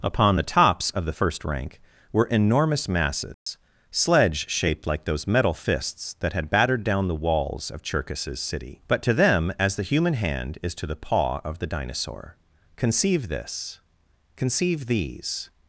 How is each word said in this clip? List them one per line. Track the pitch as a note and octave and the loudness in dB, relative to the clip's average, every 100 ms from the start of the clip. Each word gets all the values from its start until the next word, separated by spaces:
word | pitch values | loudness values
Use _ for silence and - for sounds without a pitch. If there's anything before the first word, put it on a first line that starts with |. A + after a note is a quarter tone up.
Upon | G#2 - G#2 | -2 4 6
the | F#2+ | 4
tops | - - B2+ - - | 2 4 4 4 -2
of | F#2+ | -2
the | D#2+ | -4
first | - F2 - | 0 0 0
rank | E2 C#2 C#2+ - - _ _ | -4 -4 -6 -12 -20 _ _
were | G#2 A#2 | 2 4
enormous | A2+ G#2 B2 D#3 D3 - | 4 6 4 2 0 0
masses, | F2 D2 - - - - - _ _ _ | 0 0 -2 -10 -12 -14 -16 _ _ _
sledge | - - E3+ G2+ D2+ - | -2 4 6 4 2 -4
shaped | - E2+ D2 - | -2 0 0 -2
like | D2+ | -2
those | - D2+ - | -2 -2 2
metal | A#2+ G2+ | 2 2
fists | E2 - D2 - - - - | 0 0 0 -2 -10 -14 -4
that | E2 | -4
had | F2+ D2+ | -2 0
battered | G2+ B2 B2+ | 2 2 2
down | A2 G2 F#2+ | 0 0 0
the | |
walls | D#2 E2 D#2+ C#2+ - - | 0 0 0 -2 -6 -10
of | D2+ | -10
Cherkis's | - D2+ - D2 - C2 | -4 -4 -4 -8 -8 -8
city | - D2 B1+ - - | -6 -8 -10 -16 -2
but | A#2 | 0
to | - | 2
them | A2+ F#3+ F#2 E2 - | 4 4 4 0 0
as | G2 - | -2 -2
the | G2 | 0
human | D3 E3+ | 2 2
hand | C3+ F#2 C2+ C2 D#2 | 0 -2 -2 -6 -6
is | F2 | -8
to | - D2+ | -6 -8
the | D2+ | -8
paw | - G#2 C2+ C2+ | -2 0 0 -2
of | - D#2 | -6 -6
the | E2 | -6
dinosaur. | D#2+ B1+ - - G#1 - - _ _ _ | -4 -6 -6 -8 -10 -14 -20 _ _ _
Conceive | - A#2 - G3 F3 G#2 | -2 0 2 2 0 0
this | C2+ - - - - _ _ _ _ _ | -6 -6 -12 -12 -16 _ _ _ _ _
conceive | - C3 - F3+ D#3+ A#2+ | -4 -2 0 0 -2 0
these | A#2 C#2+ B1 - - - _ | 0 0 -6 -8 -8 -12 _